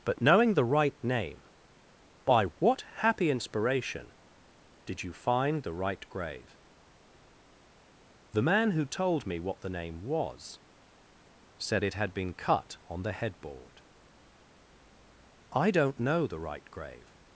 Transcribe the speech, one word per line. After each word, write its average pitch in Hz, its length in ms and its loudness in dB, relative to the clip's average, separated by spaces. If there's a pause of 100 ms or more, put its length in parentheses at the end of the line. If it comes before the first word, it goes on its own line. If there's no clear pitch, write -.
"But - 180 -2
knowing 202 320 6
the 147 120 4
right 147 380 2
name, 113 380 -2 (840)
by 117 200 6 (140)
what 247 220 2 (140)
happy 220 340 2
inspiration 120 840 -2 (720)
did 90 180 -6
you 90 100 -8
find 135 500 0
the 85 100 -6
right 92 360 -4
grave? 78 480 -8 (1700)
The 107 100 4
man 202 300 4
who 156 140 2
told 180 400 -2
me 90 140 -4
what 90 220 -6
the 95 80 -6
name 85 320 -6
was 110 580 -6 (1000)
said 101 260 0
it 98 100 0
had 98 200 -4
been 92 200 -4
cut - 440 -2 (120)
on 87 140 -6
the 107 80 -2
headboard." 78 720 -10 (1700)
"I 156 180 2
don't 156 300 2
know 147 260 2
the 82 140 -6
right 76 320 -8
grave." 65 420 -14 (220)